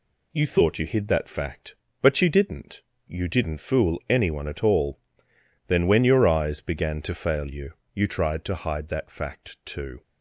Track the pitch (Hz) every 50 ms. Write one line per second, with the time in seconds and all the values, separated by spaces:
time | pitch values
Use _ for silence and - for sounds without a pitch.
0 | _ _ _ _ _ _ _ 156 151 - - 196 175 78 - - 78 - - 107
1 | 104 104 90 80 - - - - 71 69 - _ _ - - _ _ _ _ _
2 | - 139 - - 185 170 147 196 202 - 76 71 - - - - _ _ _ _
3 | _ _ - 90 90 85 - 123 - 85 78 76 - - 131 131 110 85 80 -
4 | _ - 120 127 107 85 78 73 73 76 73 - - 107 101 82 71 71 69 _
5 | _ _ _ _ _ _ _ _ _ _ _ _ _ - 90 85 85 90 101 117
6 | 127 123 131 131 117 87 82 80 76 76 76 - _ - 85 76 85 78 76 76
7 | - - 85 - - 85 78 76 73 69 69 71 69 69 - _ _ _ _ 98
8 | 101 98 - - 85 78 78 82 _ - 95 - - 82 76 76 76 78 82 78
9 | - _ - - 78 71 - _ _ - - _ _ - - - 71 67 62 -
10 | _ _ _ _